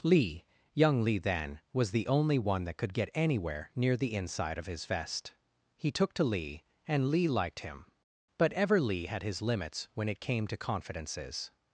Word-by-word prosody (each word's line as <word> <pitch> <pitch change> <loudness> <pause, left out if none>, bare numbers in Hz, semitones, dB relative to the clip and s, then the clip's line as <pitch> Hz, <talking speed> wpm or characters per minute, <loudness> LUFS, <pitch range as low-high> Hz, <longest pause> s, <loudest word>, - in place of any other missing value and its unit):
Lee, 130 - +5 0.3
young 150 -6 +6
Lee 110 -2 +2
then, 80 -6 -2
was 125 -6 +2
the 115 0 0
only 145 +1 +4
one 100 -5 0
that 85 -2 -7
could 95 - -3
get - - 0
anywhere 105 - 0
near 125 0 +3
the 125 -3 -1
inside 85 -4 -3
of 85 - -7
his 85 -4 -6
vest. - - -4 0.4
He 150 - -1
took 195 0 +2
to 170 - +3
Lee, 80 - -2 0.2
and 140 -4 +2
Lee 165 +4 +4
liked 105 - 0
him; - - -11 0.5
but 165 -2 +4
ever 205 +1 +5
Lee 95 - -1
had 95 - -4
his 100 -2 -4
limits 105 -8 -2
when 110 0 -2
it 100 -2 -3
came 115 -5 -1
to - - -4
confidences. 80 -2 -5
110 Hz, 190 wpm, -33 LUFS, 85-145 Hz, 0.5 s, young